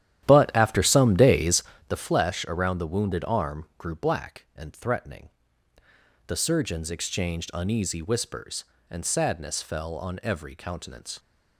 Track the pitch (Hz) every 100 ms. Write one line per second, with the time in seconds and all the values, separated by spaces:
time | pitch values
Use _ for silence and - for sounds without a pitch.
0 | _ _ - 147 - 113 110 - - 143
1 | 123 90 131 - 82 87 - - _ 90
2 | - 156 85 - - 85 92 90 82 92
3 | 104 87 - 110 76 76 80 _ 85 78
4 | 156 160 - - _ - 78 - 117 123
5 | - 64 - _ _ _ _ _ _ _
6 | _ _ - - - 165 110 82 80 85
7 | - - 87 82 - - 92 113 92 82
8 | 80 117 - 60 - - - _ _ 87
9 | 80 - 151 82 76 - - 82 80 80
10 | 92 90 113 82 73 67 87 87 - 62
11 | - - _ _ _